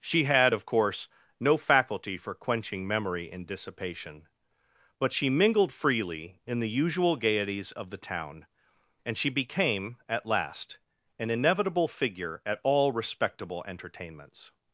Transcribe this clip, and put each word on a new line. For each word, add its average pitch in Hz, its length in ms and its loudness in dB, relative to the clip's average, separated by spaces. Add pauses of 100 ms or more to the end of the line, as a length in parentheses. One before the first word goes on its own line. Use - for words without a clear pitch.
She 165 220 2
had, 127 320 6
of 104 120 -2
course, 107 440 2 (300)
no 147 180 4
faculty 107 600 2
for 95 160 -8
quenching 104 540 -4
memory 95 420 -2
in 90 140 -10
dissipation; 85 880 -10 (680)
but 131 140 0
she 139 180 0
mingled 196 440 4
freely 90 760 -2
in 120 120 -2
the 113 100 -2
usual 160 480 2
gaieties 104 560 0
of 98 160 -10
the 98 80 -10
town, 78 480 -8 (600)
and 117 120 -4
she 143 120 0
became 123 680 -2 (100)
at 113 180 -4
last 95 520 -4 (420)
an 113 100 -4
inevitable 170 600 0
figure 90 560 -4
at 107 180 -4
all 139 300 2
respectable 98 760 -4
entertainments. 85 840 -14 (220)